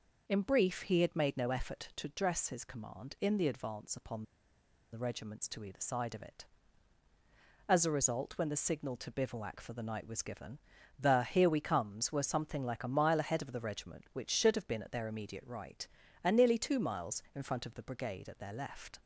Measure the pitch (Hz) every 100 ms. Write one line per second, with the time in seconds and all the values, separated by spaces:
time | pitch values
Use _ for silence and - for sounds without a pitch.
0 | _ _ - 202 196 269 185 - - 175
1 | 175 170 143 139 123 127 - - - -
2 | 147 - 190 165 - 120 - 117 110 -
3 | 123 - 202 208 156 117 113 107 - -
4 | - 110 110 _ _ _ _ _ _ 113
5 | 123 117 110 - - - 101 - - 123
6 | 120 107 - - - _ _ _ _ _
7 | _ _ _ - - _ - 180 165 147
8 | 131 120 - - 160 147 - 151 143 123
9 | - 135 131 117 104 - - 117 110 107
10 | - 110 - 104 - 143 _ - - -
11 | 139 131 120 185 180 156 - 156 107 101
12 | 135 147 139 156 151 143 123 117 120 139
13 | 156 160 147 160 139 123 113 101 - 80
14 | - 131 - - 220 214 - 110 - 123
15 | 113 110 101 92 - 120 78 - - -
16 | - - 180 226 247 233 - 269 143 95
17 | 87 - - 139 135 123 120 123 113 127
18 | 123 95 101 95 98 110 139 - - -